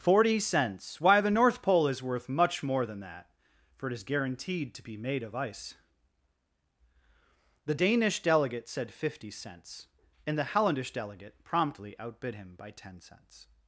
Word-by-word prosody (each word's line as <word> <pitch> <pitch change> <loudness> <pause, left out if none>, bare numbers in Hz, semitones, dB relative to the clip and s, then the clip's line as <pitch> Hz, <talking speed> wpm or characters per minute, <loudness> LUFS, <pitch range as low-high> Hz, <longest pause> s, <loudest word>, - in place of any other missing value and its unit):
Forty 220 +4 +5
cents; 120 - -1
why, 195 +5 +8
the 210 - +1
North 240 +3 +4
Pole 175 -6 +4
is 130 -2 -3
worth 125 -1 -5
much 175 +6 +1
more 130 -3 -1
than 105 -2 -11
that, 95 -3 -15 0.5
for - - -10
it 130 - -4
is 120 -5 -10
guaranteed 135 - -3
to - - -13
be 110 -2 -13
made 130 +5 -4
of 115 0 -11
ice." 130 -6 -7 1.9
The 150 - 0
Danish 210 +6 +2
delegate 145 -8 +2
said 120 - -6
fifty 150 -8 -6
cents 100 -5 -14 0.4
and 150 0 -2
the 145 - -3
Hollandish 155 -12 +1
delegate 105 -4 -11
promptly 145 - -3
outbid 115 +1 -9
him 95 -3 -17
by 105 +3 -15
ten 95 -4 -18
cents. - - -23
130 Hz, 160 wpm, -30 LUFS, 110-170 Hz, 1.9 s, why